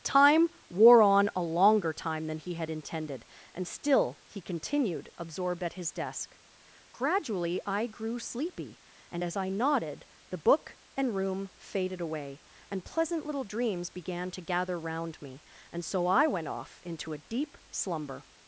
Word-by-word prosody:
Time 290 +4 +7 0.2
wore 225 +5 +10
on 200 0 +6
a 180 - 0
longer 175 +1 +4
time 160 0 -4
than 155 0 -4
he 175 +2 -7
had 165 -1 -4
intended, 155 -4 -6 0.3
and 185 0 -5
still 285 +5 +2
he 200 - -11
continued 185 - -2
absorbed 180 +2 -4
at 170 - -3
his 175 -3 -4
desk. - - -6 0.5
Gradually 230 - -1
I 205 +3 0
grew 225 0 -5
sleepy, 270 +8 -6 0.3
and 175 0 -4
as 175 -1 -3
I 190 -1 -2
nodded, 250 +10 0 0.2
the - - -5
book - - +3 0.2
and 265 -5 0
room 195 0 -2
faded 185 -2 -4
away, 150 -4 -6 0.3
and 190 -2 -5
pleasant 325 -1 -2
little 280 -3 -3
dreams 205 -5 -2
began 180 0 -6
to 185 - -8
gather 180 0 -1
round 165 0 -6
me, 140 0 -13 0.3
and 170 0 -5
so 180 +1 -1
I 265 +12 +5
went 175 - -2
off - - -8
into 165 -2 -7
a 150 - -6
deep 265 - -5
slumber. 155 -7 -4
185 Hz, 160 wpm, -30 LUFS, 165-225 Hz, 0.5 s, wore